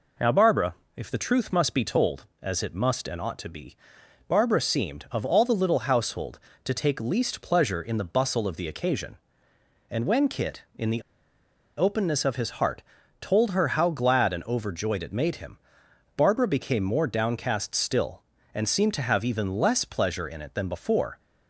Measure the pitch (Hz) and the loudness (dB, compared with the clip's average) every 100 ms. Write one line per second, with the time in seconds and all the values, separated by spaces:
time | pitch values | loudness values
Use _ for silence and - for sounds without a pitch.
0 | _ _ 120 151 220 135 90 - _ - | _ _ 2 6 6 4 0 -4 _ -12
1 | 113 120 - 254 - 180 151 139 110 - | -6 -6 0 0 2 0 2 0 0 2
2 | 101 71 - _ - 92 95 85 127 127 | 2 -2 -14 _ -6 -4 -4 0 0 0
3 | - 85 98 - 87 80 64 _ - - | -6 -6 -6 -6 -12 -12 -14 _ -20 -20
4 | - _ _ 180 233 190 - 151 87 71 | -20 _ _ 0 2 2 2 -2 -2 -6
5 | - 117 127 185 240 214 180 143 - 127 | -6 -4 2 2 4 2 2 0 2 0
6 | - - 69 - _ _ - 127 151 139 | 0 -6 -8 -10 _ _ -4 0 0 0
7 | 117 214 247 - - 175 120 87 85 110 | -2 0 -2 -6 0 2 2 -2 -2 -4
8 | 92 127 135 120 104 82 80 - 180 120 | 0 0 2 0 -2 -2 -6 -2 -2 -2
9 | - - _ _ _ _ _ _ _ 113 | -4 -14 _ _ _ _ _ _ _ -4
10 | 123 247 285 - 87 - - - 110 113 | 0 2 2 0 -4 -6 -18 -4 -2 -2
11 | - _ _ _ _ _ _ - 190 208 | -6 _ _ _ _ _ _ 0 0 2
12 | 185 147 139 127 117 - 95 - _ _ | 0 0 -2 -2 -6 0 -2 -2 _ _
13 | _ _ - 202 233 185 143 151 175 139 | _ _ 2 4 4 2 0 2 0 2
14 | 123 127 104 87 - 120 107 85 107 101 | 2 4 4 0 -2 -2 -2 -4 -2 -2
15 | 82 107 165 - 71 - _ _ _ _ | -2 -2 -2 -2 -12 -16 _ _ _ _
16 | _ - 156 220 240 143 - 117 95 123 | _ 2 4 4 2 0 0 0 2 0
17 | 151 110 113 120 131 107 - - - 123 | 0 0 0 -2 -2 -2 -2 -6 0 0
18 | 73 - _ _ _ 110 110 - 214 202 | -2 -8 _ _ _ -4 -2 2 0 0
19 | 120 104 117 107 98 95 180 247 - - | 0 0 2 0 -2 2 2 0 -4 -2
20 | 95 87 80 76 73 - 95 85 - 220 | -2 -2 -8 -8 -8 -6 -4 -6 -2 0
21 | 60 - _ _ | -2 -8 _ _